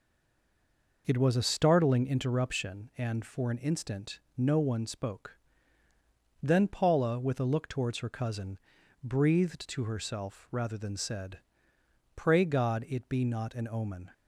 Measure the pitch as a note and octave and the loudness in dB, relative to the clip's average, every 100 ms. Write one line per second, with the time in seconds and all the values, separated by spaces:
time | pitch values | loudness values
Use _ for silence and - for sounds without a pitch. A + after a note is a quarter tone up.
0 | _ _ _ _ _ _ _ _ _ _ | _ _ _ _ _ _ _ _ _ _
1 | - B2 C3 B2 - - D#3 F3 D#3 B2 | -2 2 4 2 0 2 6 6 6 4
2 | B2+ C3 B2+ B2+ B2+ - G2 G2 A2+ - | 2 0 0 0 -2 -4 -6 -10 -14 -8
3 | A#2+ A2+ A2+ - A#2+ A#2+ C#3 E3 - G2+ | -4 -4 -6 -4 -2 -2 -2 -2 -4 -8
4 | A2 - _ - B2+ D#3 C#3+ A#2 A2 - | -8 -16 _ -2 2 4 2 0 -4 -6
5 | A#2+ F#2+ - - _ _ _ _ _ _ | -6 -8 -14 -20 _ _ _ _ _ _
6 | _ _ _ _ C#3 F3 G3+ - F#3 D#3 | _ _ _ _ 2 4 4 2 4 4
7 | A#2+ A#2+ C3 B2+ B2+ D3+ - - A#2+ - | 2 0 -2 0 0 0 -2 -4 -4 -4
8 | A#2 - A#2 G#2 F#2+ G2 _ _ _ _ | -8 -4 -4 -4 -8 -12 _ _ _ _
9 | B2 C3 D3+ E3 F3+ - - - A2 A2 | -4 2 4 4 2 -4 -10 -6 -4 -4
10 | - A2 G2 - - B2 A#2 A2 G#2 G2+ | -6 -6 -8 -10 -6 -4 -4 -4 -6 -6
11 | - G#2+ F#2+ F#2+ _ _ _ _ _ _ | -6 -6 -8 -14 _ _ _ _ _ _
12 | _ - D#3+ E3 F3+ C#3+ A#2+ A2+ A2+ C3 | _ -4 4 4 4 2 2 0 -2 -6
13 | - C3 B2 A2+ A2+ B2 A#2 A2+ G#2+ F2+ | -2 0 0 0 -4 -6 -4 -4 -4 -6
14 | F#2 _ | -14 _